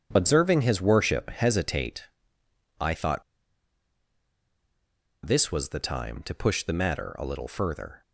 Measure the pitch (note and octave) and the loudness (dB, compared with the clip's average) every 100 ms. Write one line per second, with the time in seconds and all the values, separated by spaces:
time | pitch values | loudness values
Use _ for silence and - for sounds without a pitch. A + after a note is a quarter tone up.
0 | _ G2 F2+ D3+ F3+ E3 B2 F#2+ F#2 A2 | _ 2 4 4 6 4 4 2 4 4
1 | - C2+ - - A#2 G#2 - D2 B1 - | 4 -2 -4 0 2 2 0 -2 -4 -8
2 | - _ _ _ _ _ _ _ D#2 D#2+ | -20 _ _ _ _ _ _ _ -4 -2
3 | D#2+ C#2+ _ _ _ _ _ _ _ _ | -2 -4 _ _ _ _ _ _ _ _
4 | _ _ _ _ _ _ _ _ _ _ | _ _ _ _ _ _ _ _ _ _
5 | _ _ D#2 C#3+ - D2+ C2+ - - C2 | _ _ 0 0 2 -2 -4 -8 -6 -6
6 | A#1 A1+ - - A2+ - - E2+ F#2 D2+ | -6 -10 -10 0 0 0 -2 0 0 -2
7 | G1+ - C2+ C2+ A#1+ - F#2 D2 G1+ - | -8 -8 -8 -6 -8 -4 -4 -4 -10 -16
8 | _ | _